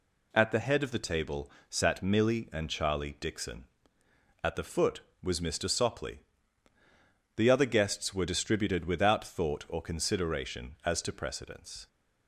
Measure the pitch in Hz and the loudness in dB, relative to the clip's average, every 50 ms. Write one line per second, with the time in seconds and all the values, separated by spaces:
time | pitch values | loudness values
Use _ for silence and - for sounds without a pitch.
0 | _ _ _ _ _ _ - 113 110 - - 110 - 135 143 143 143 123 117 110 | _ _ _ _ _ _ 4 4 4 6 2 0 2 2 2 2 2 0 -4 -4
1 | - - 87 80 76 73 76 71 - - - - _ _ - - 90 85 78 - | -2 0 -2 -2 0 -2 -4 -6 -6 -10 -16 -20 _ _ -2 2 2 2 2 2
2 | 92 95 101 110 107 110 117 117 - - - 80 78 76 - - 80 76 76 73 | 0 2 4 4 4 4 2 -2 -4 -6 -6 -6 -4 -4 -4 0 0 0 2 0
3 | 73 73 71 _ - 80 - - - - 58 60 62 _ _ _ _ _ _ _ | -2 -6 -6 _ -6 -6 -6 -6 -10 -10 -10 -12 -16 _ _ _ _ _ _ _
4 | _ _ _ _ _ _ _ _ - 82 - - 82 - - 175 170 117 - - | _ _ _ _ _ _ _ _ -4 -2 -2 -2 -8 -4 0 2 2 2 2 -4
5 | - _ _ _ - 90 87 82 85 80 - - - 92 - - 123 117 - - | -18 _ _ _ -2 -2 0 0 0 -2 -2 -2 -2 -2 0 2 2 0 0 -4
6 | - 58 53 - _ _ _ _ _ _ _ _ _ _ _ _ _ _ _ _ | -10 -10 -10 -12 _ _ _ _ _ _ _ _ _ _ _ _ _ _ _ _
7 | _ _ _ _ _ _ _ - 110 120 127 131 143 117 113 107 101 101 - - | _ _ _ _ _ _ _ 4 6 6 6 6 4 4 4 2 2 2 0 -6
8 | - - 98 95 90 82 85 - - - 113 98 110 92 95 87 80 85 87 80 | -6 -6 -2 -2 -2 0 0 -4 2 0 2 2 2 0 0 0 0 -2 0 4
9 | 98 104 107 - - - - - 87 76 71 - - - 82 82 - - 85 78 | 4 4 4 2 -2 -8 -4 -2 -2 -2 -2 -4 -6 -8 -8 -8 -6 -6 -6 -4
10 | - - 107 95 87 82 78 69 67 - - - 62 62 71 _ - 87 85 - | 0 0 0 0 0 -2 -2 -4 -4 -6 -8 -10 -10 -12 -16 _ -2 -2 -2 0
11 | - - - - - 67 - - - - - - - - - - - _ _ _ | -2 -6 -6 -6 -6 -6 -6 -8 -12 -14 -16 -18 -16 -16 -16 -16 -18 _ _ _
12 | _ _ _ _ _ | _ _ _ _ _